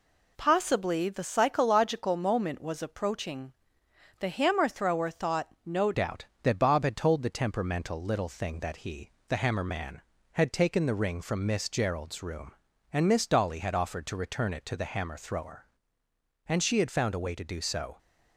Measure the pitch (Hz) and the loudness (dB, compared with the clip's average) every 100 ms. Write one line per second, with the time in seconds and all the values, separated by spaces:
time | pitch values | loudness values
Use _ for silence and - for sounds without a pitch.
0 | _ _ _ - 294 339 - 240 185 165 | _ _ _ -2 4 4 4 0 2 0
1 | 180 190 180 - 247 - 240 214 220 226 | 0 -4 -2 2 2 4 6 6 4 0
2 | 196 175 185 233 185 135 156 156 160 - | -2 0 2 2 0 -4 -6 -6 -8 -4
3 | 208 214 - 135 131 _ _ _ _ _ | -4 -2 -6 -8 -10 _ _ _ _ _
4 | - _ 190 - 302 403 277 - 190 165 | -20 _ -6 2 2 4 2 2 0 0
5 | 165 - 170 160 - _ - 175 208 170 | -2 -2 -2 0 -2 _ -4 0 2 2
6 | 87 - - _ 127 101 131 151 143 113 | -2 -4 -16 _ 0 4 4 4 2 2
7 | 160 160 123 - 120 104 90 87 - 82 | 2 2 0 -2 -2 0 -2 -2 -4 -6
8 | 92 104 87 - 87 80 82 - - 71 | -2 -2 -2 -4 -6 -4 -6 -6 -10 -10
9 | - _ _ 113 127 107 90 82 71 - | -14 _ _ 0 0 0 -2 -6 -8 -14
10 | _ _ _ - 156 - 175 190 151 104 | _ _ _ 0 0 2 2 4 0 2
11 | 101 87 - 101 101 104 - - 101 85 | 0 -2 -4 -2 0 0 -2 0 0 -2
12 | 78 - 90 80 69 _ _ _ _ 143 | -8 -8 -8 -8 -12 _ _ _ _ 2
13 | 175 226 - 135 92 80 92 90 87 90 | 4 2 4 4 4 -2 -2 0 0 -4
14 | - 98 90 - 110 80 - 95 87 104 | -6 -6 -4 -2 -2 -4 -6 -6 -4 -4
15 | 87 76 - 90 80 76 _ _ _ _ | -4 -8 -6 -6 -6 -16 _ _ _ _
16 | _ _ _ _ - 170 - 226 160 - | _ _ _ _ -2 0 2 2 2 2
17 | 117 92 90 85 85 85 - - 69 - | 0 0 -4 -4 -6 -6 -4 -4 -6 -10
18 | _ _ _ | _ _ _